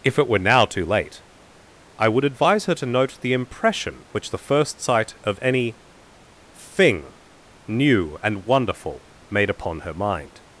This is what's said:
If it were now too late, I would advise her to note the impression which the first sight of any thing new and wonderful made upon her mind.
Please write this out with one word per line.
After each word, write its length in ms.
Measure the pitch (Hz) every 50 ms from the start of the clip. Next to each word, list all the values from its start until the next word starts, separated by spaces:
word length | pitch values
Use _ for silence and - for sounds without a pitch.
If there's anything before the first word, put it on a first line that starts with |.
| -
If 140 | 135 -
it 100 | - 143
were 120 | 120 110 98
now 260 | 92 101 123 127 110
too 200 | - - 101 87
late, 380 | 78 104 101 80 76 - - - - - - - - - - - - - - - - - -
I 80 | 110
would 180 | 110 110 127 135
advise 400 | 143 131 - 143 170 202 214 -
her 100 | - 170
to 100 | - 147
note 340 | 123 120 127 131 131 - -
the 120 | - 123 127
impression 720 | 127 123 - - - - 226 196 - - - - - - -
which 200 | - 107 - -
the 60 | -
first 420 | - - - 139 147 151 - - -
sight 360 | - - 123 113 110 - - - -
of 140 | 107 101 -
any 380 | 127 131 127 127 120 117 107 - - - - - - - - - - - - - - - -
thing 600 | - - - - - 190 151 101 80 69 64 - - - - - - - - - - -
new 500 | - 110 120 139 147 127 101 87 76 73 - -
and 220 | 107 104 98 92
wonderful 640 | 110 131 135 123 95 87 - - - 65 - - - - - - -
made 200 | 104 101 104 98
upon 320 | 98 - - 92 80 78
her 120 | - 90 78
mind. 480 | 85 101 104 95 80 69 - - - - - - -